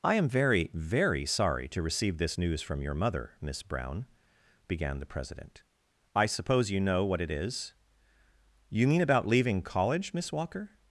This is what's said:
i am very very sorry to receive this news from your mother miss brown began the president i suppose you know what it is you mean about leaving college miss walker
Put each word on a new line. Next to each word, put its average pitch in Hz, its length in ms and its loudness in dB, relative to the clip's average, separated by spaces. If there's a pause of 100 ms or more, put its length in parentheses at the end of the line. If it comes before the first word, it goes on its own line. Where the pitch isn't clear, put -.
i 196 120 2
am 190 120 2
very 127 460 2
very 82 540 0
sorry 67 400 0
to - 140 -4
receive 85 360 0
this 80 200 -2
news 85 260 0
from 71 180 -4
your 71 140 -4
mother 78 440 -2
miss 71 220 -8
brown 67 460 -8 (600)
began 73 320 -2
the 69 60 -10
president - 560 -12 (540)
i 104 100 6
suppose 117 460 0
you 98 80 0
know 95 260 4
what 92 160 0
it 82 80 -2
is 82 460 -4 (920)
you 117 180 2
mean 160 140 4
about 139 260 2
leaving 120 340 4
college 117 500 -2
miss 175 200 -6
walker 170 400 -8 (180)